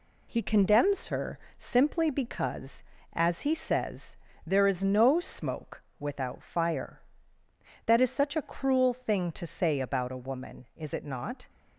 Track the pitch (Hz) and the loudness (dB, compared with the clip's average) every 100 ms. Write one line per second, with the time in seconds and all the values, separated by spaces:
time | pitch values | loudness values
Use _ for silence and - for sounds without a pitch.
0 | _ _ - 233 - 214 190 208 370 381 | _ _ -4 -4 2 4 6 6 4 0
1 | - 135 131 139 - - - 240 294 330 | -2 -4 -4 -8 -14 -16 0 2 2 2
2 | 320 269 247 - 135 104 131 - - - | 0 0 -4 -2 -2 -2 -10 -14 -18 -20
3 | - - 170 170 285 320 - 143 - 131 | -10 0 0 0 -2 -2 0 -2 -2 -10
4 | - - - - - 196 196 175 190 202 | -14 -20 -20 -18 0 2 2 2 0 4
5 | 240 330 - - 143 127 - - _ _ | 4 4 -2 -6 -4 -6 -10 -20 _ _
6 | 143 143 127 - - 170 170 151 - - | -6 -4 -6 -6 -6 -2 0 -2 -6 -12
7 | - - - _ _ _ - - - 233 | -20 -20 -20 _ _ _ -20 -8 2 4
8 | 247 - 294 320 - - 269 262 254 240 | 4 2 0 -2 -6 -4 0 4 2 0
9 | - 202 175 - 170 - 170 143 127 127 | -2 0 0 -4 -8 -2 0 0 0 -2
10 | 127 131 127 131 127 123 120 - 151 151 | -2 -6 -6 -6 -8 -12 -16 -10 -6 -6
11 | 147 127 143 262 - _ _ | -6 -6 -6 -8 -14 _ _